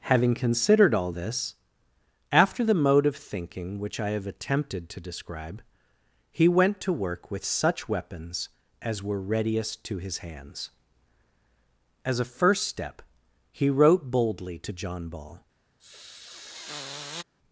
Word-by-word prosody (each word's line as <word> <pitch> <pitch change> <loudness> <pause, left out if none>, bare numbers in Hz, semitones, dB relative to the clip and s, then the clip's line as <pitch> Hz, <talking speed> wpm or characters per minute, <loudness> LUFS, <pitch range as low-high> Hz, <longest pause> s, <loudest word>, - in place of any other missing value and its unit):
Having 125 -2 +4
considered 130 - +5
all 90 0 0
this, 110 +8 -4 0.8
after 190 - +6
the 220 -1 +4
mode 145 -3 +5
of 145 -1 +2
thinking 90 +1 -8
which 105 +3 -6
I 105 -1 -1
have 105 -1 -3
attempted 100 - -3
to - - -10
describe, 85 -2 -10 0.7
he 165 +1 +5
went 185 +3 +4
to 190 - 0
work 95 - -5
with - - -6
such - - +1
weapons 85 +1 -5 0.3
as 110 -4 -5
were 100 -1 -3
readiest 110 +1 -2
to 105 -4 -5
his 90 0 -5
hands. 75 -4 -10 1.4
As 130 -2 0
a 125 - +1
first 180 - +3
step, 205 - -7 0.5
he 140 0 +1
wrote 150 0 +6
boldly 110 -8 -1
to 105 - -7
John 90 -3 -8
Ball 80 +1 -14
110 Hz, 130 wpm, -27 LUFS, 90-140 Hz, 1.4 s, after